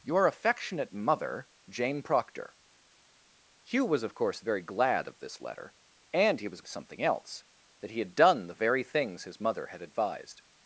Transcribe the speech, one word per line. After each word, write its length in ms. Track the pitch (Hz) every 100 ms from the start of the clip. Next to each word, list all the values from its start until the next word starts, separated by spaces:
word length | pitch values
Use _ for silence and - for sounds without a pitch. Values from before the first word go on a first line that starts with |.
"Your 220 | - 175
affectionate 640 | 180 - 220 240 - 180 131
mother, 580 | 104 113 156 - 95 - _ -
"Jane 320 | 98 123 143
Proctor." 540 | - 139 - - - _ _ _ _ _ _ _ _ _ _ _
Hugh 220 | - 254
was, 180 | 240 143
of 120 | 110
course, 260 | - 110 87
very 200 | 113 101
glad 460 | 85 101 131 98 71
of 120 | -
this 200 | 65 -
letter. 360 | 62 - - _ _ _ _
And 280 | 170 214 139
he 80 | 104
was 140 | 87
of 80 | -
something 340 | 87 - -
else; 420 | 151 - - - - _ _ _
that 120 | 104
he 80 | 113
had 140 | 98
done 340 | 90 175 143 87
the 60 |
very 300 | 85 110 131
things 400 | 120 151 123 87
his 160 | 95 -
mother 280 | 110 101 -
had 140 | 90
advised. 600 | 85 - 104 73 - - _ _